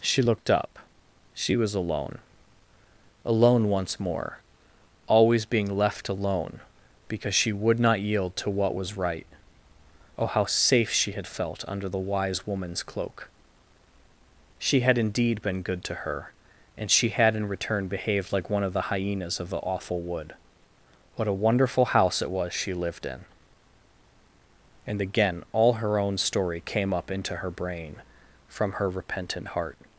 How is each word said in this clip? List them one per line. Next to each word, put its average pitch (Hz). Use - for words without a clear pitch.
She -
looked 117
up; -
she -
was 107
alone. 82
Alone 117
once 95
more! 90
Always 113
being 101
left 101
alone, 98
because 107
she -
would 113
not 113
yield 101
to -
what 98
was 95
right! 87
Oh, 113
how 104
safe -
she -
had 98
felt -
under 98
the 95
wise 95
woman's 92
cloak! -
She -
had 123
indeed 113
been 95
good 90
to -
her, 73
and 110
she -
had 110
in 104
return 98
behaved 98
like 98
one 101
of 95
the 95
hyenas 98
of 90
the 90
awful 90
wood! 85
What 107
a 101
wonderful 120
house 95
it 80
was 90
she -
lived 87
in! 67
And 104
again 95
all 113
her 107
own 101
story 90
came 98
up 87
into 95
her 92
brain 87
from 101
her 98
repentant 92
heart. 82